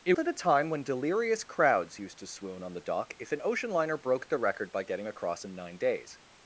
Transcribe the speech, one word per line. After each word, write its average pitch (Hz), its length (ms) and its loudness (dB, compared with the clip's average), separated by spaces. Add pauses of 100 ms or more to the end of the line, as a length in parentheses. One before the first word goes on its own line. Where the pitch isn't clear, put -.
It 180 140 6
at 320 120 0
a 330 40 -2
time 156 360 4
when 151 160 -2
delirious 190 580 0
crowds 107 560 4
used 98 200 -12
to 98 80 -12
swoon 92 360 -10
on 90 100 -8
the 87 60 -8
dock 90 400 -4
if 117 140 -6
an 147 100 -6
ocean 233 260 -2
liner 156 280 0
broke 131 320 0
the 143 100 0
record 101 320 0
by 98 140 -2
getting 95 240 -4
across 90 340 -4
in 95 140 -10
nine 90 200 -12
days. - 440 -2 (240)